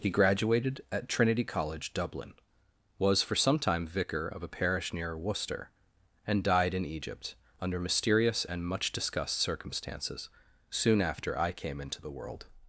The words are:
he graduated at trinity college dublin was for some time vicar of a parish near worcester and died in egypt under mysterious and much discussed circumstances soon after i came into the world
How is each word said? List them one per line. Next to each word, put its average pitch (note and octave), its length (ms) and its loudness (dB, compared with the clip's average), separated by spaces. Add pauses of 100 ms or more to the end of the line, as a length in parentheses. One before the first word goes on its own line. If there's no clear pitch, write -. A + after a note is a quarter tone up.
he G2+ 80 2
graduated A2 720 4 (100)
at G2+ 160 -4
trinity A2+ 360 4
college - 500 -4
dublin D#2+ 400 -4 (640)
was G2 240 4
for - 140 -2
some C#3+ 240 4
time E2+ 260 2
vicar E2 420 -2
of D#2+ 140 -8
a E2+ 60 -6
parish F#2 480 -2
near E2 200 -4
worcester - 540 -4 (560)
and G#2 180 2
died F2+ 300 4
in F2+ 120 0
egypt - 500 -8 (260)
under F2+ 180 -2
mysterious A2 640 2
and F2 240 -4
much F2+ 280 -2
discussed - 440 -4
circumstances - 920 -4 (400)
soon G#2+ 320 4
after - 360 -2
i E2+ 140 2
came C#2+ 300 -6
into C#2 180 -8
the D2+ 100 -8
world - 360 -10 (220)